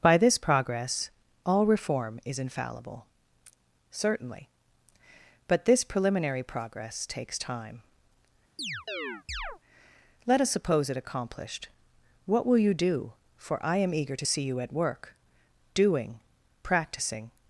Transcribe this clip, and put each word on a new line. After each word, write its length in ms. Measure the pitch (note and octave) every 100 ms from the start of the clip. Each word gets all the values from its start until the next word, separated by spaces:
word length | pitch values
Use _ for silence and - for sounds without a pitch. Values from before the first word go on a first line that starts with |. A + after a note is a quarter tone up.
By 160 | E3+ E3+
this 220 | A#3 -
progress 720 | - C#3 B2+ A#2+ B2 - - _ _ _
all 220 | - F#3+ G#3+
reform 520 | G#3+ - C#3 A2 A2+
is 140 | - C3
infallible. 640 | C3 - A#2+ A#2+ A#2+ A#2 - _ _ _ - _ _ _ _
Certainly. 560 | - G#3+ - B2 G#2+ - _ _ _ _ _ - - - _ -
But 160 | F3
this 180 | - B3
preliminary 600 | - G3+ G3 G3 D3+ C3
progress 640 | B2+ B2 A2+ A2 A2 -
takes 320 | - B2 A#2 -
time. 440 | - B2 A2 A#2 _ _ _ _ _ _ _ - F5+ - - C#5+ G#4+ D#4+ - - - - _ _ - - _ _ A#3
Let 140 | C4
us 100 | C4
suppose 400 | - - D#3 C#3+
it 60 | B2+
accomplished. 720 | - C3 A#2 - - - - _ _ _ _ _ -
What 200 | A3 -
will 120 | A#3+
you 160 | G#3
do? 380 | E3+ F3+ D3 A2 - _ _
for 260 | - D#3
I 140 | D#3 F#3
am 160 | F#3+
eager 240 | D#3+ C#3
to 120 | C3+
see 180 | D3 -
you 180 | C3+ B2
at 100 | B2
work, 440 | D3 E3 - - _ _ _ _ _ _
doing, 460 | - G3+ D3 G#2 A2+ _ _ _ _
practicing. 680 | - F3+ D#3 - - A2+ A2+ _